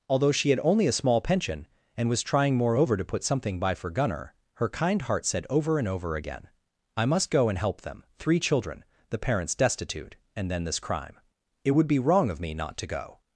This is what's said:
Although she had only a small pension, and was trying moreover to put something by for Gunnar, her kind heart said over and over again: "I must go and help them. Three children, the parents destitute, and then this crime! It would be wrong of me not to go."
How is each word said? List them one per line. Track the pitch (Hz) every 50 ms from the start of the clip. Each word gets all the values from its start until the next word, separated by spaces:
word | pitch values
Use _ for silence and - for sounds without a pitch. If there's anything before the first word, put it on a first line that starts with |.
| _ -
Although | 135 131 143 143
she | 143 - - 147
had | 135 120 -
only | 156 196 226 208
a | 135 110
small | - - 131 120 113
pension, | - - 185 190 - - 80 76 76 _ _ _ _ _ _
and | - 117 117
was | 120 - -
trying | - - 139 139 139 135
moreover | 120 120 117 113 123 160 127 110
to | 90 87
put | - - 98 -
something | - 139 131 - 107 92 90
by | 92 95 90
for | - - 87
Gunnar, | 85 120 143 123 82 - 65 - _ _ _ _ _
her | - 117
kind | 107 - - 160 175 208 196 131
heart | - 107 90 -
said | - - 90 -
over | - 127 156 151 160 160
and | 151 123
over | 95 95 90 90 85 78
again: | 78 73 73 67 53 - - _ _ _ _ _ _ _ _ _
"I | 110 113
must | 127 156 185 - -
go | - 147 123 110
and | 98
help | 87 107 101 87 -
them. | - 76 - - - _ _
Three | _ - 156 170 175
children, | - - 151 127 107 78 - - - _ _ _ _ _
the | - 110
parents | - - 117 95 87 - -
destitute, | - 131 117 - - - - - 80 65 - - _ _ _ _
and | 110 95 90
then | 90 87 85
this | 82 78 -
crime! | - - 92 76 67 - - _ _ _ _ _ _ _ _ _ _
It | 135
would | 139 156 165
be | 147 151 135
wrong | 123 143 175 196 170 107
of | 82 71
me | 85 80 78
not | 78 80 76 -
to | - -
go." | - 87 69 - - - _ _ _ _